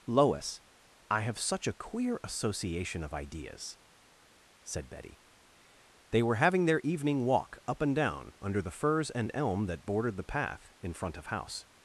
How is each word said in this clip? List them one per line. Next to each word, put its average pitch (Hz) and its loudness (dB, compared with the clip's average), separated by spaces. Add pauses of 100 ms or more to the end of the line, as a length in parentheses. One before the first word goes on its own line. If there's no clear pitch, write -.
"Lois, 120 4 (480)
I 107 4
have 110 -2
such - -2
a 107 0
queer 240 -2
association 90 -2
of 73 -8
ideas," 71 -10 (840)
said 67 -8
Betty. - -16 (920)
They 113 6
were 117 4
having 180 6
their 160 4
evening 143 2
walk - 2
up 135 -2
and 143 2
down 98 -2
under 98 0
the 90 -4
firs 151 0
and 117 -2
elm 107 0
that 82 -6
bordered 104 0
the 95 -6
path - -6 (100)
in 90 -4
front 85 -6
of 85 -14
house. - -6 (200)